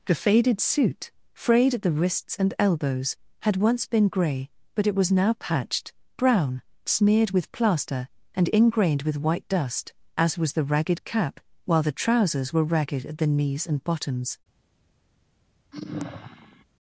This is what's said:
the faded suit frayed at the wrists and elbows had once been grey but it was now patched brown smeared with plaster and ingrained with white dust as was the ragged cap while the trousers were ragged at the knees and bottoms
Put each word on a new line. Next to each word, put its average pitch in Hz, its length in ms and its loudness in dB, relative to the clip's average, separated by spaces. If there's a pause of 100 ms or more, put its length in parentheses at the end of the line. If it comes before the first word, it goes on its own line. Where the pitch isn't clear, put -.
the 170 100 2
faded 226 440 2
suit - 520 -2 (200)
frayed 247 440 2
at 208 80 -8
the 175 80 2
wrists 160 480 -2
and 190 180 0
elbows 143 600 0 (240)
had 208 140 0
once 220 300 0
been 214 220 2
grey 147 420 -2 (240)
but 208 140 0
it 196 80 -2
was 185 160 0
now 190 220 2
patched - 600 -4 (240)
brown 170 460 0 (240)
smeared 214 420 2
with 180 220 -2
plaster 151 580 -2 (240)
and 180 140 2
ingrained 202 560 2
with 147 180 -2
white 156 260 -2
dust 151 460 -4 (240)
as 165 220 0
was 160 140 -2
the 156 100 0
ragged 151 420 0
cap 185 340 -4 (260)
while 160 180 2
the 151 80 0
trousers 185 600 0
were 160 120 2
ragged 151 420 -2
at 151 140 -10
the 156 80 2
knees 147 400 0
and 147 160 -2
bottoms 131 560 -4 (2500)